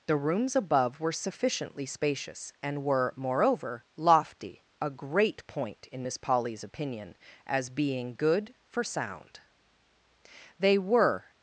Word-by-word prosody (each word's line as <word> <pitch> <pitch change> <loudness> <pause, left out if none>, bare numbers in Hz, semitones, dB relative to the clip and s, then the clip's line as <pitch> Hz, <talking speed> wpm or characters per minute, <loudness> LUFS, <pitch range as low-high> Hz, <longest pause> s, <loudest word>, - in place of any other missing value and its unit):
The 155 - +4
rooms 180 - 0
above 145 - +3
were 160 +1 0
sufficiently 165 - -2
spacious, 145 0 -4
and 145 0 -4
were, 130 -3 +2
moreover, 130 - +1
lofty 160 -1 +3 0.2
a 150 - -1
great 150 - 0
point 125 - -7
in 130 -1 -7
Miss 125 - -4
Polly's 120 -5 -1
opinion, 115 0 -8 0.3
as 135 -2 -1
being 130 -3 -2
good 195 - +1 0.2
for 240 0 -1
sound. - - -6 1.2
They 200 0 +6
were 210 +5 +3
145 Hz, 125 wpm, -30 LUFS, 130-170 Hz, 1.2 s, They